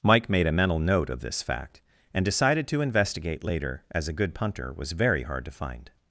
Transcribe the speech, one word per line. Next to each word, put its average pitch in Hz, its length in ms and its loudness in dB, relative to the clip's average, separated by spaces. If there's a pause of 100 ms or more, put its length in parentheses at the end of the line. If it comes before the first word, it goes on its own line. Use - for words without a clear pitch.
Mike 113 260 6
made 90 180 4
a 78 40 4
mental 87 280 2
note 82 320 2
of 64 80 -6
this 60 240 -8
fact - 380 -8 (320)
and 185 120 0
decided 156 420 0
to 147 140 -2
investigate 101 640 0
later, 71 480 -2
as 78 160 -2
a 80 60 -6
good 85 200 -2
punter 67 400 -6
was 73 200 -8
very 87 300 0
hard 65 220 -6
to - 60 -10
find. 62 400 -12 (180)